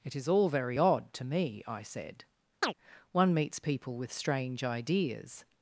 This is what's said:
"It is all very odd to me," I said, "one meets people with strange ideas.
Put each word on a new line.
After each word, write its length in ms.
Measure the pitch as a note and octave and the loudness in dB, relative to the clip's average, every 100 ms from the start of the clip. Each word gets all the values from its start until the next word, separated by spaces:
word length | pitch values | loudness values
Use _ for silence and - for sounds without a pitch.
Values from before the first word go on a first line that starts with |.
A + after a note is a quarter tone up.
"It 120 | C#3 | -8
is 120 | C#3 C3 | -6 2
all 220 | G3 F#3+ | 4 4
very 300 | C#3 B2 B2 | 2 0 4
odd 360 | F#3 C3 - | 4 4 0
to 100 | - | -10
me," 360 | B2+ E3 D#3 G#2 - | -2 0 0 -4 -8
I 160 | G#2+ | -8
said, 400 | G#2+ A2+ D#2+ - - _ _ _ - - - - _ | -8 -10 -10 -14 -20 _ _ _ -4 -4 -16 -20 _
"one 240 | F3+ F#3 | 4 6
meets 240 | E3 D3 - | 4 2 -4
people 380 | - C#3 - A#2+ | -4 -4 -4 -8
with 160 | B2+ | -8
strange 500 | - - C3+ B2+ B2 | -4 -2 0 -2 -4
ideas. 840 | B2+ A#2 A#2+ F#3+ D#3 G#2+ - - - _ | -2 -2 0 0 0 -4 -12 -18 -20 _